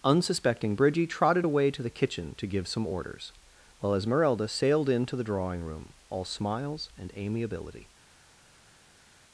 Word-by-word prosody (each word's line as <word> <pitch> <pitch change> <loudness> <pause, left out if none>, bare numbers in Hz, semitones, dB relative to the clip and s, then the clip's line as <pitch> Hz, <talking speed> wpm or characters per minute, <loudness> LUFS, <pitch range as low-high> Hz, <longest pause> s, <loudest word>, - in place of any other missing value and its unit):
Unsuspecting 135 - +3
Bridgie 150 +7 +5
trotted 175 +2 +3
away 145 -4 +4
to 140 -1 -7
the 120 - -3
kitchen 85 - -3
to 105 - -6
give 95 -3 -3
some 115 +1 -2
orders, 90 -3 -7 0.5
while 100 0 +1
Esmeralda 115 - +3
sailed 140 +5 +3
into 125 +2 0
the 125 - -2
drawing 95 -5 -3
room, 80 -4 -11 0.2
all 95 -1 -5
smiles 115 +11 -4
and 90 -2 -11
amiability. 105 0 -6
115 Hz, 140 wpm, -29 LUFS, 100-140 Hz, 0.5 s, Bridgie